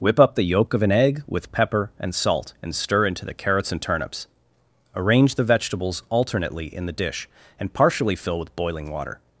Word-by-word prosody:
Whip 110 +6 +2
up 135 -2 +9
the 115 - +1
yolk 95 +6 +2
of 120 - +1
an 105 -2 +3
egg 135 +7 +4
with 90 0 -6
pepper 105 -2 0
and 90 -3 -5
salt, - - 0
and - - -8
stir 100 +1 +2
into 95 0 -3
the 95 - -9
carrots 95 0 0
and - - -4
turnips. - - -4 0.7
Arrange 125 +8 +5
the 130 - +1
vegetables 105 -6 0
alternately 110 -10 -1
in 90 +4 -8
the - - -5
dish 80 - -5 0.3
and - - -6
partially - - +3
fill 85 -2 -4
with 80 - -10
boiling 85 -3 -5
water. 75 -4 -8
100 Hz, 200 wpm, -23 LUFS, 90-115 Hz, 0.7 s, up